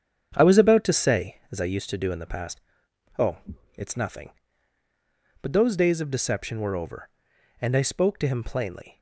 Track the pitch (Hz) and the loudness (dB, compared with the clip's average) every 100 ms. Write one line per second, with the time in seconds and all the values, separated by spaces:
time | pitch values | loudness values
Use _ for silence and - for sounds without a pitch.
0 | _ _ _ - 165 190 202 220 - - | _ _ _ 4 8 8 8 6 4 0
1 | 147 107 87 - _ 95 90 95 - 98 | 2 0 -2 -14 _ -6 -4 -4 -6 -4
2 | 92 87 82 90 87 - _ _ _ _ | -4 -4 -8 -8 -10 -14 _ _ _ _
3 | _ - 110 - - - _ - 107 123 | _ -2 -2 -2 -16 -20 _ -14 -10 -6
4 | 101 - - _ _ _ _ _ _ _ | -6 -8 -18 _ _ _ _ _ _ _
5 | _ _ _ _ 135 170 240 180 175 165 | _ _ _ _ -2 2 2 2 2 0
6 | 151 131 - 104 - 110 101 92 82 - | -4 -4 -2 -4 -4 -6 -4 -4 -6 -10
7 | - _ _ _ _ _ 117 131 131 - | -16 _ _ _ _ _ 0 0 0 0
8 | 190 - 139 123 113 131 101 87 - _ | -2 0 -4 -4 -6 -6 -6 -10 -18 _